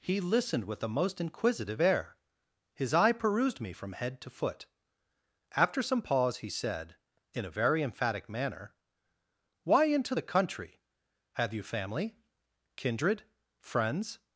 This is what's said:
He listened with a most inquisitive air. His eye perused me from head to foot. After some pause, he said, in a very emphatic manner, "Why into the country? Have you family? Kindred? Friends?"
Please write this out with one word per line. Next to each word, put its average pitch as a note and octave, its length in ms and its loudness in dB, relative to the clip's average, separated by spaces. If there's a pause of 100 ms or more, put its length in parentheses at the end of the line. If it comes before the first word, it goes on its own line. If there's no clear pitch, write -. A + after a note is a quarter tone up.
He F#3+ 160 0
listened F3+ 460 0
with G#2 180 -4
a A2+ 40 -2
most C#3+ 340 0
inquisitive B2 580 -2
air. D#3 380 2 (560)
His B2 180 -2
eye F#3 200 6
perused A#3 500 0
me G2 100 -4
from G2 220 -8
head B2+ 300 -6
to - 80 -12
foot. - 360 -4 (920)
After F3+ 240 2
some B3 200 0
pause, B2+ 360 2
he G#2+ 120 -8
said, E2 460 -6 (380)
in A#2 100 -4
a F2+ 60 -6
very C3 340 2
emphatic A2+ 460 -2
manner, G#2 460 -6 (920)
"Why A#3+ 180 6
into D4 320 2
the F3+ 160 -2
country? - 520 0 (520)
Have A#2 220 -2
you G#2+ 80 -2
family? A2+ 520 -4 (600)
Kindred? C3+ 460 0 (360)
Friends?" B2+ 600 -2 (160)